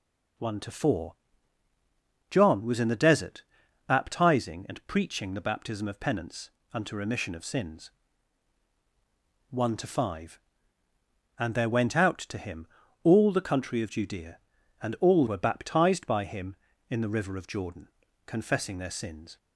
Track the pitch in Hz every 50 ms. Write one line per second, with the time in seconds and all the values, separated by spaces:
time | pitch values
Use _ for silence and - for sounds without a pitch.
0 | _ _ _ _ _ _ _ _ 117 113 107 104 - 117 - - - 151 113 82
1 | 80 78 - _ _ _ _ _ _ _ _ _ _ _ _ _ _ _ _ _
2 | _ _ _ _ _ _ - 185 202 196 135 101 110 117 120 113 120 113 117 104
3 | 147 160 156 123 92 - _ - _ _ _ _ _ _ _ _ _ - 135 131
4 | - - - - 175 175 156 117 - 90 80 87 98 - - - _ - - 202
5 | 196 - - - 113 92 95 101 - 107 107 - - - 110 101 107 104 98 _
6 | - 151 120 92 82 - - - - - _ _ _ _ - 117 107 - 113 104
7 | 101 107 123 117 - - 87 82 - - - 139 101 80 80 80 - - _ _
8 | _ _ _ _ _ _ _ _ _ _ _ _ _ _ _ _ _ _ _ _
9 | _ _ _ _ _ _ _ _ _ _ 127 123 123 117 110 107 - - - -
10 | 127 98 82 80 82 82 - _ _ _ _ _ _ _ _ _ _ _ _ _
11 | _ _ _ _ _ _ _ - 120 117 107 123 117 113 110 120 123 117 - 151
12 | 185 175 - - - _ - 104 - 104 85 80 82 _ _ _ _ _ _ _
13 | _ 170 180 214 214 208 180 185 - - 147 135 123 - 131 117 113 104 - 113
14 | 104 - 104 90 80 82 - _ _ _ _ _ _ _ _ _ - 110 117 -
15 | - 180 190 170 139 110 104 92 - 117 - - - - - 160 165 185 190 -
16 | - - 117 104 101 85 - 101 90 95 95 _ _ _ _ _ _ _ 127 117
17 | 113 104 107 110 101 98 95 95 90 - - 104 92 85 - - 95 _ _ _
18 | _ _ _ _ _ - - 113 110 - 151 131 - - 98 90 92 87 - -
19 | - 87 80 78 80 - - _ _ _ _